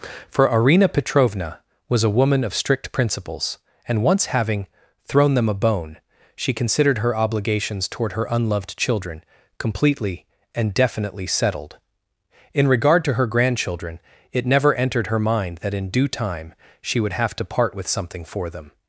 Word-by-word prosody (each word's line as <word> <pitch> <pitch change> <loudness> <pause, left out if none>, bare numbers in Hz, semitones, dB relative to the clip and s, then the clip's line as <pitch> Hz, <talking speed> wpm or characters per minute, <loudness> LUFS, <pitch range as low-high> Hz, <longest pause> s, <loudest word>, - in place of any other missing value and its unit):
For 135 -1 +4
Arina 140 - +6
Petrovna 120 - 0 0.3
was 120 -2 +2
a 110 - +4
woman 135 +5 +3
of - - -4
strict 135 -1 0
principles, 120 -7 -2 0.3
and 115 -2 0
once 190 +6 +4
having 110 -5 -1 0.4
"thrown 145 0 +4
them 115 -4 +2
a - - 0
bone," 100 -7 -1 0.4
she - - -1
considered 130 +1 +2
her 120 +1 0
obligations 110 -3 -1
toward 115 -3 -4
her 110 -1 -3
unloved 105 -5 -2
children 90 -10 -2 0.3
completely 110 -4 -1 0.3
and 110 -4 -2
definitely 105 -5 -1
settled. - - -1 0.8
In 140 - +3
regard 145 +7 +5
to 140 -4 0
her 130 +1 +2
grandchildren 110 -9 -1 0.3
it 125 0 -2
never 140 +3 +5
entered 125 -2 -1
her 110 0 0
mind 110 -6 -1
that 100 +2 -5
in 95 -1 -4
due 130 +7 +2
time 90 - -6 0.3
she 120 - -1
would 105 -4 -2
have - - -1
to - - -4
part - - -1
with - - -9
something 85 -1 -3
for 85 +1 -6
them. 75 -2 -14
115 Hz, 160 wpm, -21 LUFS, 100-130 Hz, 0.8 s, Arina